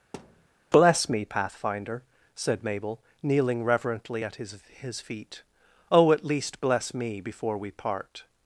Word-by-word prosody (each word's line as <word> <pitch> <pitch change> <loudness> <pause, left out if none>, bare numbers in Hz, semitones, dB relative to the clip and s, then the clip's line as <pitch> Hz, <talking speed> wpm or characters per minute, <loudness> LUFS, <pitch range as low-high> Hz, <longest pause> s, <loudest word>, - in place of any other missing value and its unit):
"Bless 170 0 +8
me, 105 -2 -1
Pathfinder," 105 +3 -5 0.3
said - - -2
Mabel, 105 +1 -5 0.2
kneeling 135 -5 +1
reverently 115 -1 -1
at 105 -3 -8
his 105 -4 -11 0.2
his 125 -5 -8
feet. 110 -2 -12 0.5
"Oh, 165 -2 +9
at 155 - +4
least 145 -2 -3
bless 125 -4 0
me 115 -6 -6
before 110 +1 -5
we 100 0 -9
part!" - - -7
115 Hz, 135 wpm, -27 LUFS, 105-135 Hz, 0.5 s, Oh